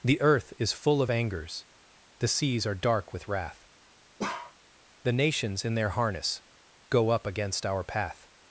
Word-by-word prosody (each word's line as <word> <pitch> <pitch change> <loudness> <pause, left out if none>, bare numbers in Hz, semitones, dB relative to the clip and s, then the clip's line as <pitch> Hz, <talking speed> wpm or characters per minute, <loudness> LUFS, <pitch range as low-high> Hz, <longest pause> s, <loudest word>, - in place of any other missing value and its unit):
The 130 +4 +4
earth 145 -3 +5
is 115 -4 +1
full 150 -2 +3
of 130 -1 +1
angers, 105 -9 -2 0.5
The 120 - +2
seas 120 -3 +2
are 105 - 0
dark 110 +1 0
with - - -10
wrath; - - -5 1.3
The 125 - +2
Nations 125 -8 +1
in 115 0 -1
their 110 -2 +1
harness 110 -3 -1 0.5
Go 115 -2 +4
up 115 -2 +2
against 100 -3 -2
our 95 -1 -1
path! - - -5
115 Hz, 155 wpm, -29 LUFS, 100-125 Hz, 1.3 s, earth